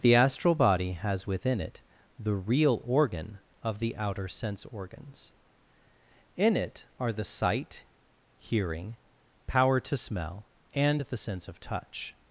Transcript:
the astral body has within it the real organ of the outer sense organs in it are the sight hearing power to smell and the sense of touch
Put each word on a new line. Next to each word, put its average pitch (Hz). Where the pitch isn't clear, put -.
the 120
astral 139
body 92
has 98
within 104
it -
the 107
real 117
organ 101
of 107
the 113
outer 101
sense 101
organs -
in 202
it 98
are 120
the 104
sight -
hearing 95
power 131
to -
smell 90
and 147
the 127
sense 95
of 92
touch -